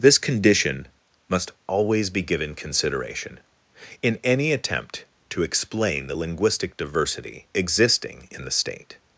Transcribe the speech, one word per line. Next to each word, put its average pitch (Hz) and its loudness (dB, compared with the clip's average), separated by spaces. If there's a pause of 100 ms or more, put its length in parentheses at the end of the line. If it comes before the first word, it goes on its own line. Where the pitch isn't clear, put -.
This 139 10
condition 98 2 (420)
must 92 -2 (160)
always 104 2
be 92 -4
given 76 -4
consideration 69 -6 (600)
in 117 0
any 135 4
attempt - -4 (240)
to 87 -2
explain 80 -2
the 71 -6
linguistic 85 -2
diversity - -4
existing 98 0
in 65 -14
the 65 -10
state. - -6 (200)